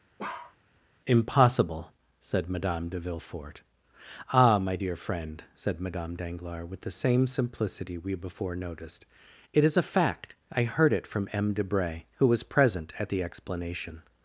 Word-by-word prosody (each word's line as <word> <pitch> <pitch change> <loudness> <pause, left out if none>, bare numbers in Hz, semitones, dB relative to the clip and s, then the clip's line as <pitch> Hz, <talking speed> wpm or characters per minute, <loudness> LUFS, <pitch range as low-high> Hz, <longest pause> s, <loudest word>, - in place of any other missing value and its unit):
"Impossible," 115 - +4 0.3
said 85 - -2
Madame 90 -2 -2
de 90 +1 -6
Villefort. 85 -1 -9 0.7
"Ah, 125 -5 +8
my 95 -1 -2
dear 90 -2 -3
friend," 80 -2 -7
said 85 - -4
Madame 85 -2 -5
Danglars, 85 -1 -8
with 95 0 -11
the - - -6
same 125 +7 +3
simplicity 115 -8 -2
we 95 +3 -5
before 90 0 -6
noticed, 90 -2 -9 0.4
"it 150 0 +5
is 155 - +5
a - - +6
fact. - - 0 0.2
I 120 - +2
heard 155 +7 +4
it - - -1
from 100 -2 -4
M. 105 0 0
Debray, 95 -5 -2
who 135 - +6
was 120 -1 +3
present 100 - +3
at 105 -1 -3
the 95 -2 -1
explanation." 85 -2 -7
95 Hz, 145 wpm, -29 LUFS, 85-110 Hz, 0.7 s, Ah